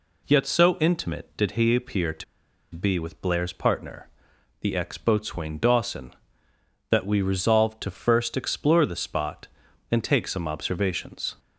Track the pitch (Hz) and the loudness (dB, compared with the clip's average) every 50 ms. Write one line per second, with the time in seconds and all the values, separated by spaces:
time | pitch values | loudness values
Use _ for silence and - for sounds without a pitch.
0 | _ _ _ _ _ - 143 139 - - - - 170 180 170 - 156 170 180 - | _ _ _ _ _ 2 2 2 2 0 4 4 4 4 4 2 2 0 0 0
1 | - 82 78 73 - _ _ - 104 98 - 117 117 113 120 123 - - - 98 | -2 -6 -6 -6 -8 _ _ -2 -2 0 2 2 2 4 2 2 -2 -2 -2 0
2 | 85 80 78 - - _ _ _ _ _ _ _ _ _ - 87 95 101 95 87 | 0 0 -2 -6 -12 _ _ _ _ _ _ _ _ _ -8 -2 0 0 0 0
3 | 82 80 - _ - 92 87 85 90 87 - _ - 120 98 - - 71 - - | -2 -6 -8 _ -2 0 0 0 -2 -4 -8 _ 0 0 0 0 -4 -12 -12 -14
4 | - - _ _ _ _ _ _ _ _ _ _ - 101 - 90 85 - - - | -18 -20 _ _ _ _ _ _ _ _ _ _ -4 -2 -2 -2 -4 -4 -10 -4
5 | - 117 107 107 - - - 87 80 78 76 76 - 120 123 120 113 - - 71 | 0 2 2 2 0 -6 -8 -6 -6 -6 -4 0 2 2 2 2 0 -4 -10 -10
6 | 65 - - _ _ _ _ _ _ _ _ _ _ _ _ _ _ _ - 104 | -12 -14 -20 _ _ _ _ _ _ _ _ _ _ _ _ _ _ _ 0 0
7 | - 98 104 101 95 95 98 92 - 113 113 110 110 110 - _ - 98 - - | 2 0 0 0 2 0 -2 0 2 4 4 4 4 2 -2 _ -8 -8 -8 -2
8 | - - 117 117 113 - - 135 - - - - - 147 160 170 156 98 85 - | 2 2 2 2 2 -2 -6 -6 -6 -6 -8 -2 2 2 4 4 2 0 -2 -8
9 | - - - 76 76 73 - - - - _ _ _ _ _ _ _ _ 117 117 | -8 -6 -4 -4 -4 -4 -8 -12 -20 -20 _ _ _ _ _ _ _ _ -2 -2
10 | - - 151 120 - - - - 85 78 76 76 - - 92 87 101 95 87 - | 0 0 0 0 0 -4 -6 -4 -4 -4 -6 -6 -4 -6 -2 0 0 -2 -2 -4
11 | - - - - - - - _ _ _ _ | -8 -10 -12 -10 -10 -10 -10 _ _ _ _